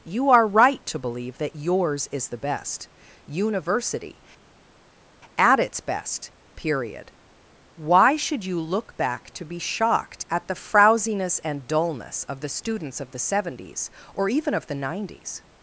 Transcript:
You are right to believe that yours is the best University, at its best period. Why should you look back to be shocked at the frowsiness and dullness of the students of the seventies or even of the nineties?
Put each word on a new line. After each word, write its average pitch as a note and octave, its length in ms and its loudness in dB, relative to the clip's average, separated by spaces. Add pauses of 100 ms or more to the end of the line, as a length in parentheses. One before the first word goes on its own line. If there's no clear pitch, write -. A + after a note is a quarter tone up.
You A#3+ 260 0
are A#3 180 8
right A3 400 4
to D#3 120 -6
believe B2 380 -6
that D3+ 180 -4
yours D#3 560 0
is C3+ 180 -6
the A#2+ 80 -8
best - 500 -6 (380)
University, F3 960 -4 (1160)
at A#3 240 6
its B2+ 200 -2
best - 500 -8 (240)
period. C3+ 580 -4 (600)
Why F3+ 420 6
should C4 280 -4
you F3+ 160 -2
look E3+ 360 -4
back B2 360 -4
to - 120 -12
be E3+ 140 -10
shocked - 720 -2
at F3 180 -2
the F3 80 -4
frowsiness G#3 880 4
and C#3+ 220 -4
dullness D#3 580 -2
of C3+ 160 -8
the C#3+ 80 -6
students F3+ 520 -6
of C3 100 -8
the B2+ 80 -12
seventies C3+ 720 -4 (240)
or F#3+ 140 0
even C4+ 260 0
of D#3+ 120 -2
the D3 80 -6
nineties? D3+ 680 -8 (200)